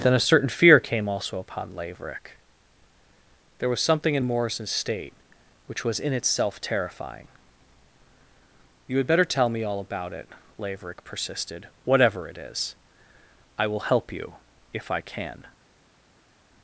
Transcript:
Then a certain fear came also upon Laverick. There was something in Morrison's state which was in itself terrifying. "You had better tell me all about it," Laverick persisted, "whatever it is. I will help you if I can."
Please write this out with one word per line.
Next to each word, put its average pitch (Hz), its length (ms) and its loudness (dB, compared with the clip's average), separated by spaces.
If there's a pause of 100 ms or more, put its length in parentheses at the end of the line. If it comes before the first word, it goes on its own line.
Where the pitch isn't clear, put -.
Then 127 140 6
a 120 40 2
certain 135 300 4
fear 165 300 10
came 107 280 -2
also 98 300 -4
upon 92 380 -10
Laverick. 85 600 -10 (1200)
There 127 100 0
was 123 100 0
something 156 360 2
in 131 100 0
Morrison's 120 480 -2
state 95 440 -6 (500)
which - 180 -8
was 113 140 0
in 139 160 -2
itself - 480 0
terrifying. 87 680 -6 (1600)
"You 131 120 0
had 131 100 2
better 170 180 4
tell 123 240 2
me 113 140 -2
all 101 160 -4
about 90 340 -8
it," - 140 -12 (280)
Laverick 95 480 -10
persisted, - 640 -10 (160)
"whatever 113 440 4
it 82 100 -14
is. - 380 -8 (840)
I 107 80 0
will 104 240 -4
help 123 220 2
you 85 240 -10 (360)
if 110 200 -8
I 87 100 -2
can." - 460 -12 (1160)